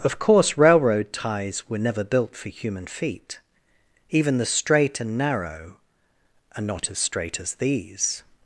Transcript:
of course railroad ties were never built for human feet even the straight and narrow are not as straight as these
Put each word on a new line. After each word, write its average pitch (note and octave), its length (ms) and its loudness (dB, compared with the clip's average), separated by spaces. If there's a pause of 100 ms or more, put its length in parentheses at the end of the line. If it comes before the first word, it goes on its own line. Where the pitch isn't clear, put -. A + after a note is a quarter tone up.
of - 140 0
course - 400 4
railroad C#3+ 560 6
ties G2+ 560 -6
were A2+ 80 -4
never G#2+ 260 -2
built A#2 320 -2
for - 140 -12
human F#2+ 380 -8
feet - 520 -8 (680)
even D3 300 2
the A2+ 80 0
straight - 520 2
and A2+ 180 -4
narrow F2+ 600 -6 (800)
are G#2+ 60 -6
not G#2 260 -4
as F#2+ 80 -8
straight - 420 -6
as - 160 -8
these A#2 680 -4 (220)